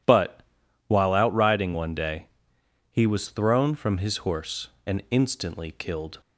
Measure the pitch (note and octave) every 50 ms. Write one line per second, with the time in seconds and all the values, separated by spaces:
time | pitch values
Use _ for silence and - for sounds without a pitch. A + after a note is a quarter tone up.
0 | _ - B2 G#2 F2 - - - _ _ _ _ _ _ _ _ _ _ G#2+ G2+
1 | F#2+ F#2+ F#2+ G2 A2 A#2+ F#2 A2 G#2+ G#2+ G#2+ G2+ G2 F2+ F2 E2 E2 E2 E2 D#2+
2 | D#2+ D#2 D#2 D#2 - _ _ _ _ _ _ _ _ _ _ _ _ _ _ A#2+
3 | A#2 G#2+ G#2 G2+ - - _ - G#2 A2 A#2 B2+ C#3 D3 D3+ - - G#2+ G2+ F2+
4 | G2 G#2+ - - - F#2+ E2+ D#2 D#2+ - - - - - _ _ _ G2+ F#2+ G2
5 | - _ B2 B2+ C3+ B2 - - - E2+ E2 E2+ E2 D#2+ - _ - - E2+ D#2+
6 | D#2 D#2+ - - _ _ _